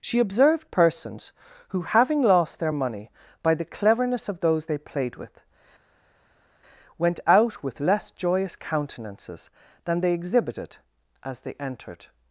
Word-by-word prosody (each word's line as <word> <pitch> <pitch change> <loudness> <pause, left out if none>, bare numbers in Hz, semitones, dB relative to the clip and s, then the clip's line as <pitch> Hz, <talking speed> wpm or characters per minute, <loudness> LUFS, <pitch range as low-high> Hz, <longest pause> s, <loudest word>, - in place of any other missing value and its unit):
She 240 - +2
observed 270 +9 +3
persons 165 -2 +1 0.4
who, 185 -2 -3
having 255 - +3
lost 180 -7 +4
their 160 -2 -1
money 125 -8 -4 0.3
by 160 -1 +4
the 165 0 -6
cleverness 230 +5 +1
of 180 -4 -8
those 160 -1 +1
they 155 -2 -2
played 140 -4 -5
with, - - -15 1.5
went 170 0 0
out 215 +5 +5
with 135 -4 -7
less 190 +8 +1
joyous 185 0 -1
countenances 130 -10 -6 0.3
than 170 0 -1
they 180 -1 +2
exhibited 180 +8 -2 0.5
as 130 -1 -7
they - - -9
entered. 135 -4 -10
170 Hz, 135 wpm, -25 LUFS, 150-210 Hz, 1.5 s, out